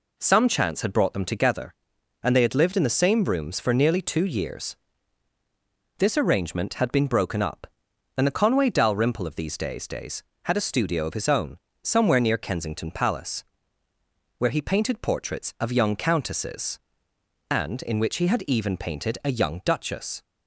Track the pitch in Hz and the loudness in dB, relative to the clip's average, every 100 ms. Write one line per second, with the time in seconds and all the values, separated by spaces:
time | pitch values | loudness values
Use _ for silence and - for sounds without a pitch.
0 | _ _ - 202 247 - 92 78 104 110 | _ _ 2 4 4 2 0 0 -2 2
1 | 95 101 92 107 131 107 - _ _ _ | 2 0 -4 2 0 0 -8 _ _ _
2 | _ _ 127 127 120 131 180 190 131 - | _ _ 2 4 4 4 2 2 0 2
3 | 180 226 156 87 76 - - 120 151 180 | 2 4 2 0 -2 -4 0 4 4 2
4 | 180 160 190 120 76 - - - _ _ | -2 -2 0 0 -4 -6 -12 -14 _ _
5 | _ _ _ _ _ _ _ _ _ _ | _ _ _ _ _ _ _ _ _ _
6 | 202 302 220 110 85 90 90 - 127 143 | 2 2 2 2 0 -2 -4 -2 0 2
7 | 143 113 92 104 101 - - _ _ _ | 2 2 2 0 -2 -4 -18 _ _ _
8 | _ - 151 - 214 262 269 151 113 101 | _ 0 0 2 2 4 2 4 2 2
9 | 117 113 85 - 80 - 73 64 - 60 | 0 0 -6 -4 -6 -4 -6 -6 -8 -10
10 | - - _ _ - 190 - 131 92 85 | -10 -12 _ _ -4 -2 0 -2 0 0
11 | 78 107 123 135 73 73 _ _ - 226 | -2 -2 0 0 -2 -10 _ _ -2 2
12 | 214 127 117 110 - 90 80 78 82 - | 4 4 4 0 -2 -4 -2 -6 -8 -2
13 | 120 78 - - _ _ _ _ _ _ | -2 -2 -8 -12 _ _ _ _ _ _
14 | _ _ _ _ 120 139 143 196 214 226 | _ _ _ _ -2 -2 0 0 0 -2
15 | - 87 - 78 - _ 117 123 107 104 | -2 -2 -4 -8 -8 _ -2 2 2 0
16 | 160 165 - - - - - - _ _ | 0 0 -2 -6 -6 -8 -10 -10 _ _
17 | _ _ _ _ _ 127 76 117 - 110 | _ _ _ _ _ -2 -2 -4 -2 0
18 | 110 - 175 220 - 120 104 92 - 76 | 0 0 0 0 0 0 0 -2 -4 -4
19 | 113 - 147 120 85 85 - 165 - - | -4 -4 -4 0 -2 0 -2 -2 -4 -10
20 | - - _ _ | -10 -14 _ _